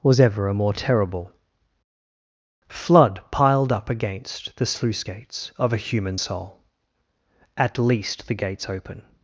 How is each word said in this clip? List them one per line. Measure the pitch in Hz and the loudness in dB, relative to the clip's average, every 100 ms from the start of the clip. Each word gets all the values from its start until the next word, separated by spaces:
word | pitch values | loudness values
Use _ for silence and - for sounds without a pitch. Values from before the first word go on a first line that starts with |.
Was | 139 127 | 4 6
ever | 123 104 98 | 6 4 -2
a | |
more | 101 104 | 0 0
terrible | 101 - 117 95 92 87 _ _ _ _ _ _ _ _ _ _ _ _ _ _ | -2 0 0 0 -4 -10 _ _ _ _ _ _ _ _ _ _ _ _ _ _
flood | - - 170 120 98 - | -12 6 8 8 2 -8
piled | - 135 135 131 | 2 4 4 0
up | 104 - | -2 -4
a:gainst | 117 110 95 - - - | -4 -4 -6 -12 -14 -16
the | - | -6
sluice | 120 - 120 107 | -4 -2 -4 -4
gates | - 98 - - - - | -8 -12 -14 -16 -14 -4
of | 123 | -2
a | 113 | -2
human | - 113 95 95 | -2 -4 -2 -6
soul? | - 90 92 - _ _ _ _ _ _ _ _ _ - | -6 -8 -10 -18 _ _ _ _ _ _ _ _ _ -2
At | 127 - | -2 2
least | 120 117 98 - - | 2 2 -2 -10 -8
the | |
gates | 107 98 95 - | -4 -4 -6 -8
open. | 95 - - _ _ | -8 -10 -16 _ _